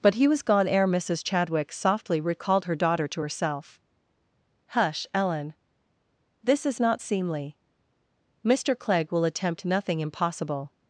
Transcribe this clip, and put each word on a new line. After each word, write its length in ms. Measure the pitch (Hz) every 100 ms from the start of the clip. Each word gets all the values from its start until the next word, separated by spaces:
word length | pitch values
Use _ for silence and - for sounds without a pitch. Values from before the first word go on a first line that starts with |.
But 140 | 208
he 120 | 208 277
was 140 | 302
gone 260 | - 202 190
ere 200 | 196 190
Missus 360 | 180 - 170
Chadwick 500 | - 190 170 160 147
softly 500 | - 190 208 - 165
recalled 440 | 160 170 - 190 180
her 100 | 156
daughter 300 | 170 165 147
to 140 | -
herself. 600 | 151 - 160 143 - _ _ _ _ _ _ _ _ _ _
"Hush, 400 | 247 175 156 -
Ellen! 420 | 196 190 160 147 - _ _ _ _ _ _ _ _
This 220 | 220 277 294
is 140 | 247
not 220 | 233 226
seemly. 560 | - 196 180 151 143 - _ _ _ _ _ _ _ _
Mister 320 | 220 262 - 247
Clegg 340 | - 180 160
will 140 | 170
attempt 400 | 165 - 185 165
nothing 360 | 175 190 - 160
impossible." 760 | 151 - 170 - 156 143 139 _